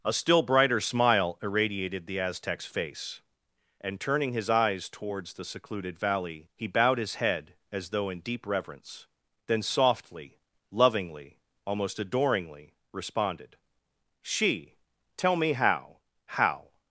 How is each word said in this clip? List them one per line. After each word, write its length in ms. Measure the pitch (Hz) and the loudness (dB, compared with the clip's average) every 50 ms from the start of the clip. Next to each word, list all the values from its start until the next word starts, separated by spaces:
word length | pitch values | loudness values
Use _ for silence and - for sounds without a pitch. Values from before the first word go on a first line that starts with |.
| - | 0
A 100 | 104 110 | 0 -2
still 280 | - - 156 170 170 | 0 2 4 4 4
brighter 380 | 131 107 131 131 135 131 123 110 | 4 4 4 4 4 4 2 0
smile 580 | - - 123 120 120 123 113 101 92 87 87 _ - | -2 -2 0 4 4 6 6 4 4 2 -2 _ -6
irradiated 640 | 101 101 107 110 110 101 98 95 92 92 92 82 | -2 0 0 0 0 -2 -4 -4 -4 -6 -6 -8
the 120 | 90 95 95 | -6 -4 -2
Aztec's 460 | 92 92 90 - - 98 87 78 - | -2 -4 -4 -6 -6 -6 -6 -6 -8
face, 560 | - - 101 85 76 - - - - - - _ _ _ _ _ _ _ _ _ _ _ _ | -6 -4 -4 -4 -4 -8 -12 -12 -12 -14 -16 _ _ _ _ _ _ _ _ _ _ _ _
and 200 | - 98 98 92 | -8 -8 -8 -6
turning 340 | - 139 139 151 147 127 120 | -2 -2 0 0 0 0 -2
his 160 | 117 101 107 | -2 0 4
eyes 400 | 113 113 113 107 98 92 - - | 4 4 4 4 0 -2 -8 -12
towards 440 | - - 110 104 101 98 90 - - | -12 -10 -8 -6 -6 -6 -8 -10 -12
the 120 | - 90 | -12 -12
secluded 540 | - - 90 - - 110 101 92 92 87 82 | -10 -12 -14 -12 -8 -8 -6 -6 -8 -6 -2
valley, 500 | 107 101 101 98 90 87 82 80 78 _ _ | 0 0 0 0 -2 -6 -10 -12 -16 _ _
he 100 | _ 113 | _ -10
bowed 320 | 101 92 117 117 127 131 | -2 2 4 4 4 4
his 180 | 120 110 104 - | 2 -2 -6 -4
head 380 | - 120 110 90 80 76 - - _ _ _ | -2 0 0 0 0 -4 -12 -20 _ _ _
as 180 | - 98 90 87 | -6 -6 -6 -2
though 200 | 107 104 101 98 | -2 -2 -2 -2
in 100 | 92 87 | -4 -6
deep 280 | 82 117 120 117 - | -6 -8 -8 -8 -4
reverence, 580 | 101 101 95 87 - 73 69 _ - - - - _ _ _ _ _ _ _ _ | -2 -2 -2 -2 -6 -16 -16 _ -18 -18 -18 -20 _ _ _ _ _ _ _ _
then 160 | - 113 110 | -2 0 0
softly, 800 | 101 - - 147 131 127 117 - - - 87 82 73 67 _ _ _ _ _ _ _ _ | 0 -2 2 4 4 4 4 2 -4 -16 -16 -16 -16 -16 _ _ _ _ _ _ _ _
lovingly, 640 | 95 107 127 127 110 104 92 85 78 73 71 69 _ _ _ _ _ _ _ | 4 6 6 6 6 2 -4 -4 -10 -14 -14 -16 _ _ _ _ _ _ _
almost 320 | 98 101 104 101 95 - - | -4 -2 -2 -2 -4 -4 -6
adoringly, 760 | 104 92 120 127 143 139 120 98 87 80 73 73 76 78 _ _ _ _ | -6 -2 0 2 2 2 2 0 -2 -6 -14 -18 -20 -20 _ _ _ _
responded: 680 | - 95 87 - _ 113 107 95 87 76 65 - - _ _ _ _ _ _ _ _ _ _ _ _ _ _ | -12 -10 -10 -4 _ 0 0 0 -2 -6 -12 -20 -20 _ _ _ _ _ _ _ _ _ _ _ _ _ _
"SHE 520 | - - - 220 196 123 85 71 - _ _ _ _ _ _ _ _ _ | -6 -2 0 0 0 0 -2 -8 -16 _ _ _ _ _ _ _ _ _
tell 180 | - - 185 185 | -2 0 2 2
me 180 | 165 160 160 135 | 2 2 0 0
how 460 | 120 127 104 90 69 65 71 - _ _ _ _ _ _ | 4 4 4 4 2 -2 -12 -20 _ _ _ _ _ _
how. 460 | - - - 120 87 71 69 - _ _ _ _ _ | -10 0 2 2 2 2 -4 -14 _ _ _ _ _